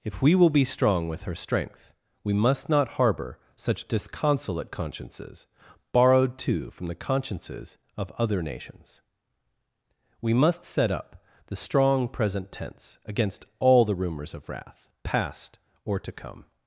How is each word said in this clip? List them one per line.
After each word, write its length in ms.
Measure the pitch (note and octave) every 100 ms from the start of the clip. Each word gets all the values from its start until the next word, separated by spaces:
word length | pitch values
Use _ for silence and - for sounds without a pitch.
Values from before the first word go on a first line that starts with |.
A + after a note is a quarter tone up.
If 180 | G#2+ -
we 140 | C#3
will 140 | F#3 F3
be 160 | C#3+
strong 420 | C3 - A#2 F#2 E2
with 160 | D#2+
her 120 | -
strength 600 | E2+ - G#2+ - - _ _ _ _
we 100 | G#3
must 360 | C#3+ A#2 C3+ -
not 200 | D3 C3+
harbor 500 | - B2 D#2 B1+ - _
such 320 | _ - G#2+ -
disconsolate 840 | A2 - - D3+ C#3+ - E2 -
consciences, 760 | - D#2+ - B1 - - - - _ - - _
borrowed 460 | B2 B2+ C3 C3 B2+
too 320 | - F2+ -
from 160 | - F2
the 80 |
consciences 840 | E2+ - C3+ - F2+ - A#1+ A1+ - _ -
of 140 | G2 -
other 260 | A#2 G2
nations. 580 | D#2+ B1 - - - - _ _ _ _ _ _ _ _ _ _ _ _
We 120 | A2+
must 300 | A#2 D#3 F3
set 280 | - - A2
up 320 | E2 - - _ _ _
the 100 | -
strong 520 | - C#3 C3+ C3+ A#2+
present 420 | - G#2 G2 F#2+
tense 480 | - D#2+ - - - -
against 400 | G#2+ G#2 - - _
all 260 | C3 B2+ G#2+
the 100 | F2+
rumors 380 | F2+ D#2 D2
of 160 | D2+ -
wrath, 400 | C2 - _ _ _
past 560 | - B2 E2 - - - _ _ G#2+
or 140 | G2
to 120 | -
come. 340 | - C2 F2+ - _